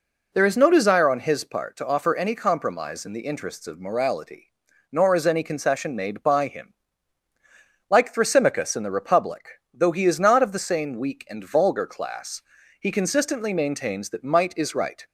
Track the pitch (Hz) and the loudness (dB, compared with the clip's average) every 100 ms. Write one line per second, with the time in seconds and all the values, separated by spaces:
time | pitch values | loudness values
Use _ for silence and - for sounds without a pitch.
0 | _ _ _ 190 196 202 294 349 202 185 | _ _ _ 0 2 4 6 6 6 4
1 | 151 127 151 139 - 98 62 - 120 143 | 4 2 0 -2 -2 -8 -8 -10 -4 0
2 | 170 147 185 233 202 165 120 85 76 82 | 0 -2 -4 -2 -2 0 -2 -6 -8 -10
3 | - 110 139 147 90 - - 80 92 113 | -10 -10 -8 -8 -10 -12 -14 -12 -6 -2
4 | 131 98 76 - _ _ _ _ _ 147 | -2 -4 -8 -20 _ _ _ _ _ 0
5 | 190 180 156 160 156 151 151 139 165 113 | 2 4 2 0 -4 -4 -2 -2 -4 -6
6 | 98 104 151 143 139 82 62 _ _ _ | -6 -2 0 2 0 -8 -20 _ _ _
7 | _ _ _ _ _ _ _ _ _ 208 | _ _ _ _ _ _ _ _ _ 4
8 | 247 - 220 285 175 - 82 - 104 98 | 4 -2 2 4 4 0 -4 -6 -4 -4
9 | - 175 98 - - - _ 123 175 165 | 2 2 2 -12 -16 -20 _ 0 0 4
10 | 180 151 202 254 208 190 - 170 147 117 | 0 4 4 4 2 -2 -4 -4 -4 -6
11 | 135 - - 107 95 147 190 113 90 - | -6 -6 -14 -14 0 2 2 0 -6 -6
12 | 62 60 - - _ _ _ _ 202 208 | -8 -8 -12 -14 _ _ _ _ -4 -2
13 | 185 285 294 269 214 180 143 143 120 98 | 0 0 -2 -4 -4 -2 -2 -2 -6 -6
14 | 101 - 131 165 180 - 147 123 78 - | -8 -10 0 2 2 -4 -4 -2 -4 -6
15 | - | -20